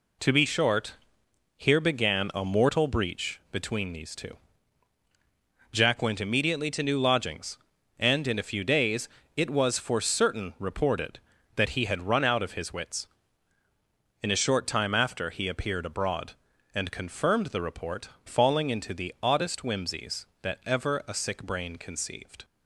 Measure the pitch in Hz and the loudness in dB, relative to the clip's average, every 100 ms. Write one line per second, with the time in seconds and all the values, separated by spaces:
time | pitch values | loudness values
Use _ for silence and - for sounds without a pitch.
0 | _ _ - 135 147 - 143 107 - - | _ _ 4 6 4 4 4 4 0 -16
1 | _ _ _ _ _ _ - 151 160 135 | _ _ _ _ _ _ 4 4 4 2
2 | 107 98 98 98 95 101 127 160 151 117 | 2 2 0 -2 0 4 4 4 2 2
3 | 92 85 - - _ 101 - 107 95 82 | 0 -4 -8 -10 _ -8 -4 -4 -4 -8
4 | 78 - - - _ _ _ _ _ _ | -10 -12 -12 -14 _ _ _ _ _ _
5 | _ _ _ _ _ _ _ 107 117 120 | _ _ _ _ _ _ _ 4 4 6
6 | 117 104 101 123 156 156 151 143 143 139 | 0 0 0 0 0 -2 -4 -2 0 2
7 | 127 127 90 80 - - _ _ _ - | 4 4 0 -8 -12 -14 _ _ _ 0
8 | 117 143 135 107 - 107 95 151 117 113 | 2 2 0 -2 -2 -2 2 2 2 0
9 | - - _ - 160 139 127 - - 117 | -6 -18 _ -4 0 2 2 0 -2 -2
10 | - - 226 110 92 - 95 - 147 101 | 0 2 2 0 -8 -6 -8 -2 0 0
11 | 78 - _ _ _ - 104 131 107 95 | -4 -10 _ _ _ 0 0 0 -2 -2
12 | 90 123 131 120 95 - 85 87 82 - | 2 2 4 2 -2 -6 -6 -8 -8 -8
13 | - _ _ _ _ _ _ _ _ _ | -10 _ _ _ _ _ _ _ _ _
14 | _ _ 104 98 - 131 123 113 104 104 | _ _ -2 0 2 2 2 0 2 2
15 | 123 - 85 - 92 90 107 92 82 90 | 0 -2 -8 -4 -4 -4 -4 -4 -4 -2
16 | 95 87 - - _ _ _ 101 92 - | 0 -2 -6 -18 _ _ _ -6 -4 -6
17 | 92 - 151 226 175 98 85 - 82 92 | -10 0 2 2 0 -4 -4 -6 -8 -8
18 | - - - - 127 151 151 113 - 92 | -10 -20 -2 4 4 4 0 -4 -4 -6
19 | 90 - 120 147 175 - 127 104 87 - | -8 -2 2 2 0 -4 -4 -2 -4 -6
20 | 58 - - _ 95 - - 127 143 143 | -8 -12 -12 _ -6 -6 -2 -2 0 -4
21 | - - - 101 - 90 87 82 - 82 | -4 -6 -4 -6 -4 -4 -4 -10 -10 -8
22 | - - - - - _ | -8 -10 -16 -20 -20 _